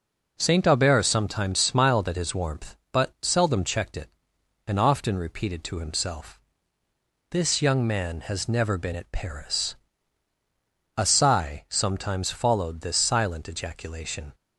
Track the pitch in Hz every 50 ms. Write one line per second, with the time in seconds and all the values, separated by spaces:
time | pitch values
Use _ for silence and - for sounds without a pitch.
0 | _ _ _ _ _ _ _ - - - 165 185 - 175 147 120 135 139 139 113
1 | 95 - - 113 104 92 - - 101 95 92 - - - - 123 131 135 127 110
2 | 90 90 87 90 87 - - 95 87 80 76 - - - - _ _ _ - 127
3 | 135 - _ _ - - - 180 180 165 131 98 90 - - 110 95 - - -
4 | 71 _ _ _ _ _ _ _ _ _ _ _ _ - 101 98 110 139 143 -
5 | - 117 101 92 85 82 _ - - 104 90 82 - - 98 82 82 78 78 -
6 | - 90 80 73 - - - _ _ _ _ _ _ _ _ _ _ _ _ _
7 | _ _ _ _ _ _ - 180 170 - - - 147 139 135 131 120 113 107 98
8 | 90 85 82 80 - - 104 95 - - 110 120 117 107 101 87 87 90 87 87
9 | - _ - - - 90 76 73 - - - - - - - _ _ _ _ _
10 | _ _ _ _ _ _ _ _ _ _ _ _ _ _ _ _ _ _ _ -
11 | 101 - - - 147 139 127 95 80 73 73 - _ _ - - - 98 98 92
12 | - 104 98 92 90 - - - - 120 117 104 87 82 82 80 - 90 80 -
13 | - - 127 117 113 95 85 78 78 - 87 - - 85 85 - - 82 80 80
14 | 78 - - - 78 71 - _ _ _ _